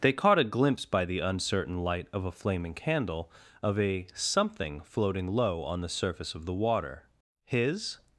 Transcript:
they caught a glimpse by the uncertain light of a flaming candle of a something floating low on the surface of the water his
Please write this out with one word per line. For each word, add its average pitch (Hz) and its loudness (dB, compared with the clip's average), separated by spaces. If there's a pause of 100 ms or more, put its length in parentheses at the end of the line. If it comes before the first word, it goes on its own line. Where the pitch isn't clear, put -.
they 135 4
caught 202 6
a 147 4
glimpse 123 2
by 92 2
the 90 -2
uncertain 92 0
light 87 -2
of 98 -4
a 90 -2
flaming 87 -2
candle 92 -4 (300)
of 104 0
a 95 0
something 78 -2
floating 95 0
low 98 0
on 87 -4
the 85 -4
surface - -4
of 80 -10
the 90 -4
water 98 -2 (340)
his 139 -2 (220)